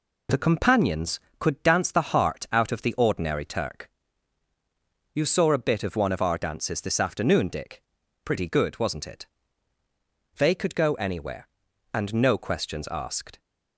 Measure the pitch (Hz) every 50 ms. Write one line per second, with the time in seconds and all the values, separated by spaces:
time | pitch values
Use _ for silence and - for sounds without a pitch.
0 | _ _ _ _ _ - 143 135 - 165 165 - - 247 262 247 165 104 80 78
1 | 82 - - - _ _ _ _ - 160 139 _ _ 165 165 180 180 - - 175
2 | 151 - - 143 98 80 - - - - - 117 113 - 117 107 - 120 104 -
3 | 120 110 95 - 82 78 76 76 73 _ - 87 73 64 - _ - _ _ _
4 | _ _ _ _ _ _ _ _ _ _ _ _ _ _ _ _ _ _ _ _
5 | _ _ _ 147 156 - - 180 170 156 151 127 - 139 117 101 - 95 - 110
6 | 101 95 92 - 101 90 85 85 - 80 76 80 - - 85 - - 95 - -
7 | 98 92 - - 104 135 196 175 104 85 - 78 - _ - _ _ _ _ _
8 | _ _ _ _ _ - 147 95 90 82 - 151 107 80 - - 117 104 - 76
9 | - - - _ - _ _ _ _ _ _ _ _ _ _ _ _ _ _ _
10 | _ _ _ _ _ _ _ - 143 160 185 - - 175 - - 160 151 147 -
11 | 104 95 90 82 71 69 62 - - _ _ _ _ _ _ _ _ _ - 117
12 | 104 98 110 113 123 131 113 92 - - 90 80 - - - 76 76 - 82 78
13 | 64 - - - - - - _ _ _ _ _ _ _ _